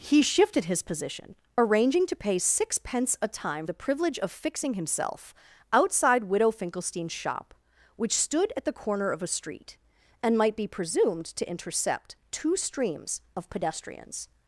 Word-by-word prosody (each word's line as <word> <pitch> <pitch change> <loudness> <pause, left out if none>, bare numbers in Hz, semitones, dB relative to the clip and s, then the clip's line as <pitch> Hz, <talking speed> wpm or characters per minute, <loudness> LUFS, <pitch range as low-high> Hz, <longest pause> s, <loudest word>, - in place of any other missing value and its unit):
He 295 +1 +6
shifted 360 - +4
his 180 -1 0
position, 170 +4 -7 0.2
arranging 240 +10 +5
to 360 - -3
pay 200 - -1
sixpence 255 - +2
a 215 - +1
time 155 -7 -6
the 180 - -5
privilege 280 - -1
of 195 -3 -3
fixing 300 -4 -4
himself 165 -5 -3 0.4
outside 250 - +6
Widow 205 +4 +4
Finkelstein's 180 -4 -6
shop, - - -6 0.4
which 230 -2 -1
stood 385 +10 +3
at - - -6
the 305 - 0
corner 200 -7 -2
of - - -5
a - - -3
street, - - -5 0.4
and 230 -1 +3
might 215 -1 +3
be 215 -2 -4
presumed 165 -3 0
to - - -6
intercept 175 -1 -3
two 325 +4 -1
streams - - -3
of - - -9
pedestrians. - - -6
220 Hz, 155 wpm, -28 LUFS, 180-290 Hz, 0.4 s, He